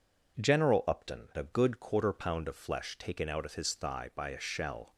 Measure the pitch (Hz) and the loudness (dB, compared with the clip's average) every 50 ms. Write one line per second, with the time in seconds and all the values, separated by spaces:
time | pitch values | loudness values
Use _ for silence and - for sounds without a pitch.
0 | _ _ _ _ _ _ _ - 104 135 143 151 156 143 113 - - - 76 - | _ _ _ _ _ _ _ 0 4 6 6 6 6 6 6 6 4 2 0 0
1 | _ - 67 60 58 - _ - 71 - _ 120 123 127 113 _ - - 107 107 | _ -10 -10 -10 -12 -8 _ -6 -6 -2 _ 4 4 4 4 _ -6 0 0 2
2 | 104 104 92 - - 92 82 82 80 73 - - - - 76 67 - - - _ | 2 2 -2 0 -2 -2 -2 0 -2 -4 -8 -8 -4 -4 -4 -4 -4 -8 -12 _
3 | - - 87 - 82 76 76 78 76 76 - - 80 - - _ - 76 65 64 | -8 -8 -4 -4 -4 -2 -2 -4 -4 -6 -8 -6 -4 -6 -6 _ -6 -6 -6 -6
4 | 62 64 _ - 71 71 67 - - - - - 82 73 62 58 57 - _ | -8 -8 _ -8 -6 -6 -6 -8 -8 -6 -4 -4 -4 -4 -4 -8 -12 -16 _